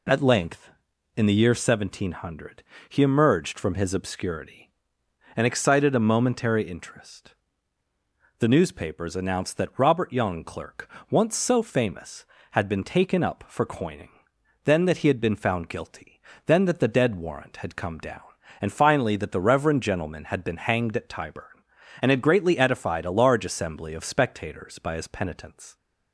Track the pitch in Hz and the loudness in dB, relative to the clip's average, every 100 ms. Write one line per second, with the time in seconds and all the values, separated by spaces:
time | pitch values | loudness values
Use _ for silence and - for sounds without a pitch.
0 | - 139 135 113 82 - - _ _ _ | 0 2 4 4 0 -12 -20 _ _ _
1 | _ - 104 104 117 117 - 110 101 - | _ 0 2 6 4 4 2 0 -2 -6
2 | 95 80 90 78 - - _ - - - | -8 -6 -12 -12 -16 -20 _ -20 -6 2
3 | 139 139 151 92 73 - 104 87 98 92 | 4 6 4 4 -2 -4 -4 -2 -2 -2
4 | - - 92 80 65 - _ _ _ _ | -4 -8 -6 -6 -12 -20 _ _ _ _
5 | _ _ _ - 117 - - 143 143 127 | _ _ _ -2 -2 0 2 4 4 2
6 | 107 113 127 120 117 113 87 87 - - | 4 4 2 0 -2 -2 -2 -10 -14 -20
7 | - - _ _ _ _ _ _ _ _ | -20 -20 _ _ _ _ _ _ _ _
8 | _ _ _ _ 113 143 185 - 82 - | _ _ _ _ 2 4 2 -2 -10 -8
9 | 85 90 92 92 92 - 92 - 139 165 | -8 -4 -4 -4 -4 -6 -6 0 2 2
10 | - 127 107 85 - - 71 - - - | -2 -2 -2 -4 -10 -12 -12 -16 -18 -20
11 | - 147 220 - - 247 220 139 107 71 | -2 0 0 -2 0 0 0 -2 -2 -6
12 | - - _ _ _ 123 98 98 - 180 | -16 -20 _ _ _ -2 0 -4 0 0
13 | 185 143 95 - - - 120 - 85 73 | 2 0 -2 -4 -14 -6 -6 -4 -10 -12
14 | - _ _ _ _ _ - 156 180 165 | -20 _ _ _ _ _ 2 2 2 2
15 | 151 123 110 98 98 92 85 85 80 - | 2 2 0 0 -2 -2 -6 -10 -12 -16
16 | - _ - - - 170 190 - 117 127 | -20 _ -20 -12 2 4 4 2 2 4
17 | 123 92 82 73 - - 87 - 90 78 | 2 0 -8 -10 -16 -12 -12 -8 -8 -8
18 | - - - _ - - 101 - 147 147 | -12 -14 -20 _ -20 -6 -6 4 4 4
19 | 113 101 101 95 95 135 151 143 104 92 | 2 -2 -2 0 4 4 2 0 0 -2
20 | 78 78 76 98 90 85 - 117 117 110 | -4 -10 -8 -6 -6 -6 -2 0 -2 -4
21 | - - 80 - - - _ _ - - | -8 -12 -12 -12 -20 -20 _ _ -20 -2
22 | 127 135 143 190 180 160 131 123 98 82 | 2 2 4 4 2 2 2 0 -2 -4
23 | 82 98 131 117 92 - 85 78 80 80 | 0 4 4 4 -2 -6 -6 -6 -10 -10
24 | - - 123 - 80 76 - - 85 82 | -4 0 -2 -2 -14 -12 -18 -12 -8 -8
25 | - - 92 80 80 _ - _ _ _ | -8 -8 -8 -8 -18 _ -20 _ _ _
26 | _ | _